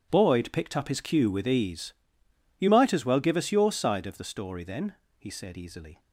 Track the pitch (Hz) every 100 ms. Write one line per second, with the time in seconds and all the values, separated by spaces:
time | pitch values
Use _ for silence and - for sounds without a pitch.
0 | _ 170 202 123 117 - - 151 135 135
1 | - 160 110 95 104 131 98 82 - _
2 | _ _ _ _ _ _ 190 220 269 170
3 | 127 135 160 165 - 202 208 - 131 98
4 | 95 - - - 95 90 87 101 202 -
5 | _ _ 104 - 95 87 87 87 78 85
6 | _